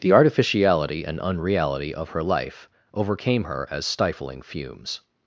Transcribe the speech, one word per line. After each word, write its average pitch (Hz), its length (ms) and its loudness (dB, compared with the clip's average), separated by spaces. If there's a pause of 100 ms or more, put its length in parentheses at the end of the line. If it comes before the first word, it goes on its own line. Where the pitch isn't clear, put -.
The 92 100 4
artificiality 98 920 4
and 80 160 -6
unreality 82 720 -2
of 80 160 -8
her 80 140 -4
life 71 440 -4 (260)
overcame 104 520 0
her 69 240 -6
as 71 160 -6
stifling 67 580 -2
fumes. - 600 -10 (240)